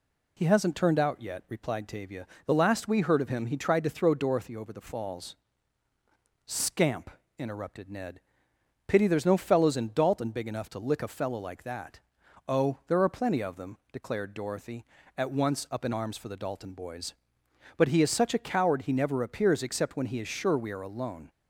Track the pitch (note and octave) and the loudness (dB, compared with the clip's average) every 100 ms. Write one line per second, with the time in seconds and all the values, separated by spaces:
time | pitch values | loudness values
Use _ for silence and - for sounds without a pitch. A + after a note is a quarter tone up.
0 | _ _ _ _ E3 G#3 F#3 - F3+ D3+ | _ _ _ _ 4 4 4 2 4 4
1 | D3 - A2 F#2 _ A2+ - G#2+ G#2 G#2+ | 2 -2 -8 -10 _ -10 -4 -4 -6 -10
2 | F#2+ F#2+ F2+ - - D3+ F3+ A3+ - A3 | -10 -12 -14 -10 0 4 4 2 2 0
3 | D#3+ D3+ B2+ B2+ A#2 C#3 - E3 D#3 - | 4 2 2 -2 -2 -2 0 0 0 2
4 | F3 C#3+ C3+ B2+ - A2+ G#2+ G#2 - A#2 | 2 2 0 -2 -4 -12 -12 -14 -10 -8
5 | G2+ F2 - - _ _ _ _ _ _ | -8 -8 -12 -18 _ _ _ _ _ _
6 | _ _ _ _ - - - - D#3+ - | _ _ _ _ -10 -4 -4 2 0 0
7 | - - _ - A#2 G#2 F#2+ - F#2 G2 | -10 -20 _ -12 -10 -8 -10 -12 -12 -10
8 | F#2 F2+ _ _ _ _ _ _ - G3 | -10 -14 _ _ _ _ _ _ 4 4
9 | G#3 D#3+ F3 F#3 - E3+ D#3+ C3 A2+ B2+ | 6 4 4 4 6 6 6 2 -2 2
10 | D#3 G3+ A2+ A2+ A2 A2 G#2+ G2 A#2 D3 | 2 2 -4 -6 -6 -8 -8 -8 -2 -2
11 | A2+ - C3 A#2 F#2+ F2+ A#2+ A#2+ E2 - | -4 -4 -4 -4 -8 -10 -10 -10 -12 -18
12 | _ _ _ - - C3+ C#3 C3+ _ F3 | _ _ _ -16 -2 2 2 -2 _ 2
13 | F#3 - B3 C#3+ G2 F2+ F#2+ G#2 _ B2 | 2 2 0 0 -2 -6 -12 -14 _ -16
14 | - A2 G2+ G#2 G2+ G2+ - A#2 _ _ | -6 -6 -4 -8 -8 -8 -10 -14 _ _
15 | _ - C3+ C#3 C#3+ C#3 - B2+ B2 A2+ | _ -4 -2 2 0 0 -4 -4 -2 -2
16 | A2 G#2 G#2+ G2 G2 G2 G2 F#2 F2+ E2+ | -4 -8 -12 -8 -8 -8 -12 -10 -12 -10
17 | - _ _ _ _ _ - - E3 E3 | -12 _ _ _ _ _ -20 2 4 4
18 | D3+ - A#3 A3+ - F#3+ F#3 C3+ - C3 | 2 2 2 0 0 2 2 2 0 0
19 | C#3 C3+ A#2 - G#3 C#3+ B2+ - D3+ - | 2 0 -4 2 2 4 0 -2 -2 -2
20 | A#2+ A#2+ G#2+ - G3 C#3+ A2 G2 F#2+ G#2+ | -4 -4 -6 -2 0 2 0 -8 -8 -8
21 | B2+ E2+ D2 _ | -8 -8 -18 _